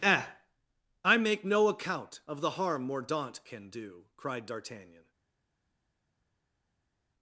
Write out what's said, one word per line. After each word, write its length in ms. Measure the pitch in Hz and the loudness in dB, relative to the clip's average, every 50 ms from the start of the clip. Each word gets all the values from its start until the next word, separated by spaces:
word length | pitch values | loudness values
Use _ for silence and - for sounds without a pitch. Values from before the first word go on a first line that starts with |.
"Eh! 240 | 190 202 185 135 - - - - _ _ _ _ _ _ _ _ _ _ _ _ - | 6 6 4 4 2 -4 -12 -20 _ _ _ _ _ _ _ _ _ _ _ _ 4
I 140 | 185 220 | 6 6
make 280 | 233 220 214 214 208 180 | 6 6 2 2 0 2
no 220 | 190 208 208 214 | 2 4 6 6
account 540 | 208 196 - - 180 185 143 107 - - - _ | 4 4 0 -4 -4 -4 -4 -6 -12 -16 -18 _
of 140 | - 151 143 | -10 -6 -2
the 100 | 156 156 | -2 -2
harm 360 | - 170 190 180 160 135 127 | 0 0 0 0 0 -2 -2
Mordaunt 560 | 131 139 135 123 - 156 156 139 123 107 - _ | -4 -4 -4 -4 -2 -4 -4 -4 -6 -10 -16 _
can 240 | - 123 107 101 98 | -14 -14 -14 -14 -12
do!" 380 | 92 117 110 101 90 87 85 _ _ | -12 -12 -12 -12 -14 -16 -20 _ _
cried 300 | - - 139 127 120 110 | -10 -8 -6 -6 -6 -6
D'Artagnan. 640 | 104 117 110 - - 123 104 95 87 85 82 82 _ _ _ _ _ _ _ _ _ _ _ _ _ _ _ _ _ _ _ _ _ _ _ _ _ _ _ _ _ _ _ _ _ _ _ _ _ _ _ _ _ _ _ | -8 -10 -10 -8 -12 -14 -16 -18 -20 -20 -20 _ _ _ _ _ _ _ _ _ _ _ _ _ _ _ _ _ _ _ _ _ _ _ _ _ _ _ _ _ _ _ _ _ _ _ _ _ _ _ _ _ _ _ _